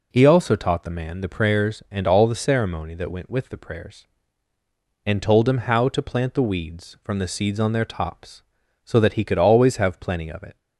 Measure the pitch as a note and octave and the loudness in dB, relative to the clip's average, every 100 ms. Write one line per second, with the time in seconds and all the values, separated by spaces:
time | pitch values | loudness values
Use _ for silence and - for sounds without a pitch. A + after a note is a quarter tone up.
0 | _ B2 C3+ F3 - G#2+ F#2 E2+ E2+ E2+ | _ 4 6 6 4 -2 0 -2 -4 -8
1 | D#2+ F2+ F#2 - G#2+ G#2 G#2 G#2+ - G2 | -8 -8 -8 -2 0 2 -2 -6 -10 -4
2 | F#2 F#2+ A2+ A#2 - C3+ G2+ D#2+ D#2+ E2+ | 2 4 4 0 -2 0 0 -4 -10 -8
3 | E2+ F2+ - A#2+ - - - - G#2+ - | -8 -8 -8 -8 -8 -16 -14 -14 -14 -20
4 | _ _ _ _ _ _ _ _ _ _ | _ _ _ _ _ _ _ _ _ _
5 | G#2 G#2 - G#2+ A2+ C3 A2+ A#2 B2+ - | -4 -2 4 4 4 -2 0 0 0 -4
6 | - B2 B2+ - A#2 F#2 E2 E2+ - _ | -6 -4 -4 -2 -2 -2 -6 -14 -20 _
7 | - G2+ F2+ - G#2 G#2 A2 A2+ A2 - | -6 -4 -4 -4 -4 -2 -2 -2 -6 -6
8 | E2+ - - - _ _ _ _ - A#2+ | -6 -8 -20 -20 _ _ _ _ 0 2
9 | G#2 - G#2 F2 F#2+ A2+ C3 - F#2+ - | 4 0 -2 2 4 6 4 2 -4 -4
10 | - F2 D#2+ D#2 - _ _ | -6 -6 -6 -12 -16 _ _